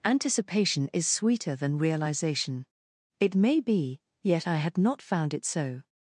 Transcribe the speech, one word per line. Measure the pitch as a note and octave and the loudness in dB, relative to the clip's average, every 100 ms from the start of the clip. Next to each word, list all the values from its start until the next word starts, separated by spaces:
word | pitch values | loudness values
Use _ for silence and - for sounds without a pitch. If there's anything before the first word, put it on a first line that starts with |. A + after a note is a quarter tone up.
"Anticipation | G3+ C4+ C#4 - G3 G#3 F#3+ D3 C#3 | 2 0 0 -2 -2 0 0 0 -2
is | E3+ D#3+ | -2 -2
sweeter | - A3 A#3+ - | 0 0 0 -2
than | C3+ C#3+ D3 | -2 -2 0
realization." | D#3+ D#3 D3+ D3 D#3+ D3 - B2+ C3 _ _ _ _ _ | 0 0 -2 -2 -2 -2 -4 -8 -10 _ _ _ _ _
It | G3+ | 2
may | F#3+ A3 D#4 | 4 4 2
be, | A#3+ G#3 C3+ C3 _ _ | 2 0 0 -6 _ _
yet | G3 E3+ F3 | 0 0 2
I | |
had | D#3+ D#3 F#3 | 0 0 2
not | G#3 C#4 | 0 0
found | - F3 D3+ | -4 -2 -2
it | C#3+ | -4
so. | - E3+ C#3 B2+ _ _ | -4 -4 -4 -8 _ _